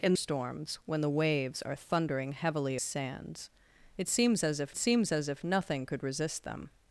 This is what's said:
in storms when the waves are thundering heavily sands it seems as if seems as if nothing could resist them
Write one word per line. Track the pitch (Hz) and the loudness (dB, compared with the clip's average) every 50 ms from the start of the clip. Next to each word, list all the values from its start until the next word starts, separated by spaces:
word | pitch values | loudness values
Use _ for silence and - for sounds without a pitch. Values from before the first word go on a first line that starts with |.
| - | 6
in | 190 185 | 6 4
storms | 170 - - 151 135 123 123 123 151 151 - - - _ | 4 2 -2 -2 -2 -2 -4 -6 -8 -8 -8 -10 -10 _
when | - 156 151 | -2 0 2
the | 151 147 | 2 2
waves | 143 151 156 156 151 143 131 127 123 - | 2 4 4 4 4 2 2 -2 -4 -6
are | - - 139 | -6 -6 -6
thundering | - - - 175 165 165 151 143 135 131 135 | -8 -2 0 0 2 2 2 0 -2 -2 -4
heavily | 143 - 170 165 151 151 139 135 131 123 | -4 -2 -2 0 0 0 0 0 -2 -2
sands | - - - 147 135 127 135 - - - 160 - - - _ _ _ _ _ - - - - | -4 -4 -2 -4 -4 -4 -6 -8 -10 -12 -12 -12 -14 -16 _ _ _ _ _ -20 -20 -14 -6
it | - 185 | -6 -2
seems | - - - 240 240 226 185 | 0 2 4 4 4 4 4
as | - 156 151 143 | 2 0 0 0
if | 143 - - | -4 -4 -4
seems | - - 240 240 240 214 - | -2 2 4 4 4 4 2
as | 165 151 147 143 | 2 0 0 -2
if | 143 - - | -4 -4 -2
nothing | 170 190 196 175 - 156 135 131 | 0 0 0 2 0 -4 -4 -2
could | - 147 123 - | -4 -4 -4 -2
resist | 135 135 143 151 160 - - - | -4 -2 -2 -2 -2 -4 -6 -8
them | - 110 - - - _ _ _ _ | -8 -8 -8 -10 -14 _ _ _ _